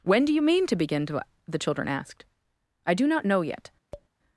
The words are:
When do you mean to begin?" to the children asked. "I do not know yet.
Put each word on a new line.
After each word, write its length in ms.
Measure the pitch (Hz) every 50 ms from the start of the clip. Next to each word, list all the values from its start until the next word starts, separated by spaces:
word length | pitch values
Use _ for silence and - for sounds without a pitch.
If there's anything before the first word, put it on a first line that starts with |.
| _
When 220 | 180 196 240 285
do 80 | 302 302
you 80 | 311
mean 260 | 294 311 339 370 381
to 80 | - 226
begin?" 300 | 170 160 143 151 147 147
to 160 | 147 151 139 - _ _ _ _
the 120 | - 160 156
children 280 | - 156 147 147 -
asked. 380 | - 139 139 - - - _ - _ _ _ _ _ _ _ _ _ _ _ _
"I 80 | 170 180
do 140 | 185 262
not 180 | 294 320 311 -
know 160 | 196 196 190
yet. 300 | 165 143 - - _ - _ _ _ _ - - _ _ _ _ _ _ _